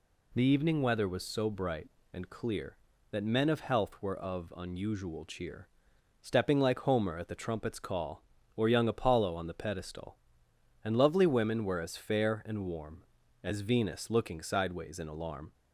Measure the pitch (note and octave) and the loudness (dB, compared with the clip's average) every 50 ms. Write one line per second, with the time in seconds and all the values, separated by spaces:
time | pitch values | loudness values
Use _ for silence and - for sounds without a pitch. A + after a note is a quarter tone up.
0 | _ _ _ _ _ _ - A#2+ B2 C3 C#3 C#3 D3+ E3 D#3+ D3+ C3+ A#2+ A#2 G#2+ | _ _ _ _ _ _ 0 2 4 4 4 4 4 2 2 2 2 2 4 2
1 | G#2 F#2 F2+ F2+ - - - A#2 G#2+ A2 G#2 F#2+ F#2 F2 D#2+ D#2 D#2 - _ _ | 2 0 0 -4 -6 -6 -4 -2 -2 -2 0 -2 -2 -2 -2 -4 -8 -14 _ _
2 | _ _ - F#2 F2+ - - - - A#2+ G#2 E2+ C2+ - - _ _ _ _ _ | _ _ -10 -10 -10 -10 -10 -6 -4 -2 -2 -2 -4 -6 -14 _ _ _ _ _
3 | _ _ - G#2+ G2+ G#2+ A2+ C3 C#3 D#3 D#3 C#3 - - C3+ A2+ G2 - - - | _ _ -4 -2 0 2 2 4 4 2 2 0 0 0 2 2 2 0 -4 -6
4 | - G2 F#2+ - - F#2+ F#2 F2+ E2 F2 - E2+ F2+ F2+ F2+ F2+ G2 G#2+ A2 F#2+ | -4 -4 -4 -4 -4 -4 -4 -4 -6 -8 -10 -10 -8 -8 -6 -4 -2 -2 -2 -4
5 | G2 F2 D#2 - F2+ - - - F2+ D#2+ - - G2 _ _ _ _ _ _ _ | -4 -6 -6 -8 -10 -12 -10 -10 -8 -10 -10 -14 -18 _ _ _ _ _ _ _
6 | _ _ _ _ _ - - B2+ A#2 - D3 C#3 C#3 B2+ B2+ - - C#3 C3+ A#2+ | _ _ _ _ _ 2 2 2 4 6 4 6 6 4 4 2 2 4 4 4
7 | G#2 F2+ D#2 E2 E2+ - - - - - A2+ G#2 - - - - - - G2+ F2 | 2 0 -2 -6 -8 -8 -10 -8 -4 -4 -4 -4 -4 -6 -8 -8 -8 -4 -2 -2
8 | D#2+ C#2+ D#2+ - _ _ _ _ _ _ _ - A2 A2+ A#2+ A#2+ A#2 A2 G#2 - | -2 -4 -6 -12 _ _ _ _ _ _ _ 0 4 4 6 4 4 2 0 2
9 | - B2+ B2+ A#2 G#2 F2+ E2 E2 E2+ E2 E2 - - G#2+ G2 F#2+ F#2 - - - | 2 4 4 4 4 0 -2 -4 -8 -8 -10 -6 -6 -4 -4 -4 -8 -10 -12 -12
10 | - - - _ _ _ _ _ _ _ _ _ _ _ _ _ _ A2 A2 A#2 | -14 -14 -16 _ _ _ _ _ _ _ _ _ _ _ _ _ _ 0 4 6
11 | C3+ D3+ D#3 F#3+ F#3+ E3+ C3 A#2 A2 A2 A2+ A2+ G#2+ F#2+ F#2 E2+ E2 G2 - - | 6 6 6 6 6 6 6 4 4 2 0 0 0 -2 -2 -2 -4 -6 -10 -14
12 | - - G#2+ G#2+ G#2+ A2 A2+ G#2+ - A2 G#2+ G#2 F#2+ F2+ E2+ D#2+ D2 D2 D#2+ D#2+ | -4 0 0 2 2 2 0 -2 -4 -6 -4 -4 -4 -4 -4 -6 -8 -12 -14 -18
13 | - _ _ _ _ _ _ _ - F#2 G#2 G#2 G#2 G#2 B2 A#2+ A2 F2 - - | -20 _ _ _ _ _ _ _ -4 -4 -4 -4 0 2 2 2 2 0 -2 -8
14 | - - G#2+ A#2 A2 - F2+ D#2+ D#2+ - A2 G2 F#2+ F#2 F2+ F2+ - - F#2 F2+ | -6 0 0 0 0 0 -10 -10 -6 -2 0 0 0 0 -4 -6 -8 -10 -10 -10
15 | E2 D#2 D2+ D#2+ E2 E2 D2+ C2+ D2+ E2 _ _ _ _ | -8 -8 -8 -6 -6 -6 -6 -8 -12 -14 _ _ _ _